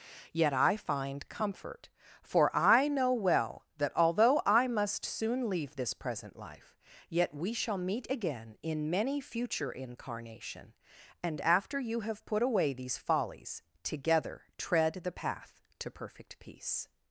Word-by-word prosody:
Yet 160 -3 +3
I 135 +10 +4
find 140 -5 -4
comfort, 215 - -6 0.3
for - - +3
I 275 - +7
know 265 -3 +2
well 195 -8 +1
that 145 -1 0
although 215 - +6
I 230 +5 +6
must 210 -4 0
soon 235 +1 -1
leave 155 -7 -3
this 125 -4 -1
present - - -7
life, - - -15 0.3
yet 175 -1 +1
we 175 +9 -3
shall 220 -3 -1
meet 190 +8 -3
again 145 - -4
in 155 -1 -2
many 240 - 0
future 240 - -3
incarnation, 120 -3 -10 0.5
and 165 -3 -2
after 190 - +3
you 235 -3 -2
have 220 0 -6
put 215 +1 0
away 200 - +2
these 125 -1 -4
follies, - - -2 0.2
together 160 +2 0
tread 160 -3 +2
the 180 -1 -5
path - - -6 0.2
to - - -5
perfect - - -13
peace. - - -5
180 Hz, 145 wpm, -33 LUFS, 145-230 Hz, 0.5 s, I